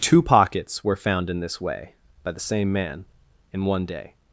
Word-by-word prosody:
Two 170 +1 +7
pockets 155 - +3
were 100 -2 +2
found 95 -2 -1
in 90 -1 -4
this 85 - -6
way - - -7 0.3
by - - -4
the - - -14
same 105 -2 -1
man 95 -4 -4 0.5
in 95 0 -4
one 95 -2 0
day. 90 -1 -11
95 Hz, 195 wpm, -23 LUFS, 90-100 Hz, 0.5 s, Two